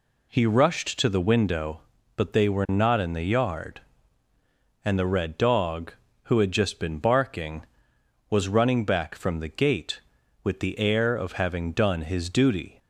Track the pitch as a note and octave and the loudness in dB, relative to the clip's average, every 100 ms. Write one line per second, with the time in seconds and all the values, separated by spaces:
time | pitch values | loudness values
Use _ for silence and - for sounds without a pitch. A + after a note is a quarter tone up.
0 | _ _ _ - A#2 A2 D#3 - - - | _ _ _ 0 2 4 4 2 -8 -2
1 | A#2 F#2+ F2+ A#2 G2+ E2 D#2 D#2 _ _ | 0 2 2 2 2 0 -4 -8 _ _
2 | _ - G2+ A2 G#2 G2 G2 G2 A2 A#2 | _ -4 0 2 2 2 0 2 2 2
3 | F2 E2 F2 A#2+ A2+ D#2+ - - _ _ | 0 -4 0 0 -2 -4 -10 -16 _ _
4 | _ _ _ _ _ _ _ _ G#2 F#2+ | _ _ _ _ _ _ _ _ -2 0
5 | F#2 F#2+ E2 D#2+ A#2+ A#2 E2+ E2 E2 - | 0 0 -2 0 2 2 0 -6 -10 -16
6 | _ _ - A#2 G2 F2+ G2 - E2+ D#2 | _ _ 0 2 2 0 -2 -2 -6 -2
7 | A2+ B2+ C3 - D#2 D#2 - _ _ _ | 2 2 0 -8 -8 -10 -14 _ _ _
8 | _ _ _ G#2 F#2+ G#2+ A#2+ B2 G2+ F#2 | _ _ _ -2 2 2 2 0 0 -2
9 | D#2 - F#2+ E2 D#2 - C#3+ G#2 - - | -2 -6 -4 -4 -8 -2 -2 -2 -6 -16
10 | _ _ _ _ G2+ F#2 F#2+ - G#2 A2 | _ _ _ _ -6 -2 -6 0 0 2
11 | A#2 A#2+ F#2 - F2+ F2 E2+ E2 G#2 F2 | 0 -2 -6 -4 -2 -2 -4 0 0 0
12 | D#2+ F#2 E2+ B2 C3+ F#2 - - | -4 -4 -2 2 2 0 -8 -18